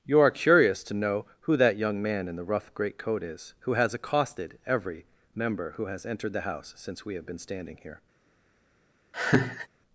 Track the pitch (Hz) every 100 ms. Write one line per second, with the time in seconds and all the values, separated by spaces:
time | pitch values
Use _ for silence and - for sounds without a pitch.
0 | - 147 139 - 147 175 113 95 - 104
1 | 104 104 - _ - 147 123 104 107 104
2 | 104 104 90 85 87 104 - - 104 -
3 | - 107 87 80 - _ - 117 117 113
4 | - 147 139 - 82 - - 127 95 82
5 | - _ _ 110 113 98 82 - 98 95
6 | 113 110 107 98 92 76 - - - 90
7 | 107 92 78 87 - 95 82 73 78 76
8 | _ _ _ _ _ _ _ _ _ _
9 | _ - - - - - - _ _